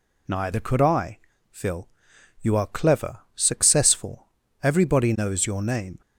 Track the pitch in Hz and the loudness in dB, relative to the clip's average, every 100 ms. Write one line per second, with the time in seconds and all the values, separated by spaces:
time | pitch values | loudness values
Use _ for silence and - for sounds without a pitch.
0 | _ _ - 95 95 110 - 127 143 160 | _ _ -6 -4 -2 -4 -2 2 4 2
1 | 85 - _ _ _ - 101 85 - _ | -2 -12 _ _ _ -8 -6 -6 -10 _
2 | _ _ _ - 113 107 98 - 156 143 | _ _ _ -6 0 0 0 0 2 2
3 | - - _ - - - - 151 - - | -2 -12 _ -4 -4 2 2 4 2 0
4 | 98 101 _ _ _ _ 135 160 165 143 | -4 -14 _ _ _ _ 0 2 2 2
5 | 120 107 104 95 - 98 104 123 95 82 | 2 0 -2 -2 -2 -2 -4 -4 -6 -14
6 | _ | _